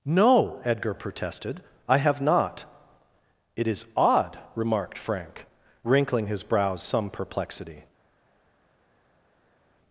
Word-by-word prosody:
"No," 205 - +5
Edgar 115 -3 -1
protested, - - -8 0.2
"I 130 +2 +6
have 145 0 +2
not." 145 - +2 0.9
"It 115 0 -2
is 110 -3 -2
odd," - - +4 0.2
remarked 110 -4 -2
Frank, - - -7 0.4
wrinkling 125 -3 +2
his 100 -2 -4
brows 100 -4 0
some 100 -3 -1
perplexity. - - -7
115 Hz, 95 wpm, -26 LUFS, 105-140 Hz, 0.9 s, I